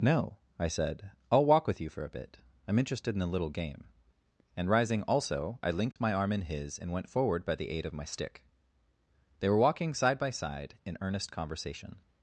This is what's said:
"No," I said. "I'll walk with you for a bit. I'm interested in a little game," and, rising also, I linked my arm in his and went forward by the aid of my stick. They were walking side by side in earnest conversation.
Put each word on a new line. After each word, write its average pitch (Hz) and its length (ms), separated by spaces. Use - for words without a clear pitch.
"No," 147 340
I 85 100
said. 78 440
"I'll 143 140
walk 151 220
with 98 120
you 80 80
for 78 160
a 73 60
bit. - 300
I'm 104 120
interested 123 360
in 98 60
a 90 60
little 85 240
game," 76 340
and, 90 100
rising 110 360
also, 104 580
I - 80
linked 98 320
my 113 100
arm 98 200
in 104 100
his 73 380
and 87 160
went 92 160
forward 104 360
by 82 100
the - 140
aid 78 160
of 78 60
my 76 140
stick. - 400
They 95 80
were 104 80
walking 151 360
side 131 240
by 135 120
side 71 460
in 90 160
earnest 98 320
conversation. - 680